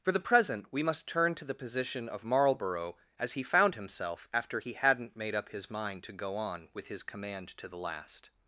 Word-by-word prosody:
For 185 - +3
the 195 - +2
present 210 - +5
we 140 - 0
must 160 0 -1
turn 170 0 +3
to 155 - -10
the 135 - -3
position 130 -1 -4
of - - -8
Marlborough 115 -9 +2 0.2
as - - -1
he 135 - -3
found 200 +8 +6
himself 95 -4 -7
after 120 0 0
he 120 - -5
hadn't 125 -4 +3
made 110 -1 -3
up 105 - -2
his 100 - -8
mind 105 -4 -5
to 110 - -11
go 95 +1 -5
on 90 -7 -5
with - - -9
his - - -8
command 100 -3 -8
to - - -10
the 90 0 -13
last. 90 - -8
115 Hz, 220 wpm, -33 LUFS, 100-135 Hz, 0.2 s, found